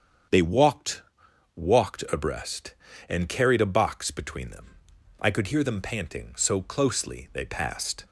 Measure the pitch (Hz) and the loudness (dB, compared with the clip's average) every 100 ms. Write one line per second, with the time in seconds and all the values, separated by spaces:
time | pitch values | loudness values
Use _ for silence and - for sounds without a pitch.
0 | _ _ _ 95 82 110 147 - - - | _ _ _ 4 6 6 4 4 -10 -10
1 | _ _ _ _ _ - 80 120 101 - | _ _ _ _ _ -6 4 4 4 -6
2 | - - 71 60 - - - _ - - | -4 -2 -2 -4 -10 -12 -12 _ -20 -20
3 | - 87 87 - 127 117 104 98 104 - | -6 -4 -2 2 4 4 4 4 2 -2
4 | - - - 69 62 - - - _ - | -8 -8 -10 -10 -10 -12 -20 -20 _ -20
5 | _ - 107 101 101 151 135 104 - 117 | _ -2 0 0 0 0 0 -2 -4 -6
6 | - 60 57 - - 98 92 - 139 - | -6 -10 -12 -4 0 0 -2 0 0 0
7 | - 62 - - - - 69 - - - | -6 -12 -10 -10 -8 -4 -6 -4 -8 -8
8 | - | -12